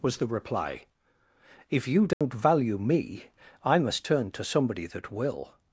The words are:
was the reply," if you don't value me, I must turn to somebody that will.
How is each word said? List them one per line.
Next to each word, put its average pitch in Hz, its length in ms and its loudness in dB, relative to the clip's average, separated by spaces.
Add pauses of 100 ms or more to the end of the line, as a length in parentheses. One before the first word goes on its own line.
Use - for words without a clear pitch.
was 127 160 -2
the 123 100 -2
reply," 98 580 -4 (840)
if 135 180 0
you 180 200 4
don't 131 260 0
value 120 460 2
me, 135 460 0 (380)
I 143 140 4
must 143 300 0
turn 127 260 0
to - 140 -8
somebody 107 420 0
that - 240 -10
will. 104 440 -6 (180)